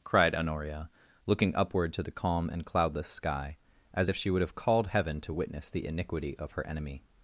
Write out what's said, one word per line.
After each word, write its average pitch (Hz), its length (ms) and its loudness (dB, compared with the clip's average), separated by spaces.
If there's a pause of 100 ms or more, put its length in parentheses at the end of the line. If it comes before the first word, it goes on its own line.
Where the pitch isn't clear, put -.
cried 85 300 4
Honoria, 76 560 -2 (380)
looking 101 280 4
upward 90 380 2
to 87 100 -4
the - 80 -6
calm 85 380 0
and 85 160 -6
cloudless 80 420 0
sky, 71 500 -4 (360)
as 92 160 2
if 95 100 0
she - 140 -2
would 92 120 4
have 85 140 -2
called 113 320 2
heaven 78 360 0
to - 120 -8
witness 73 380 -6
the 87 140 -4
iniquity 78 540 -4
of 76 140 -8
her - 140 -4
enemy. 73 380 -6 (180)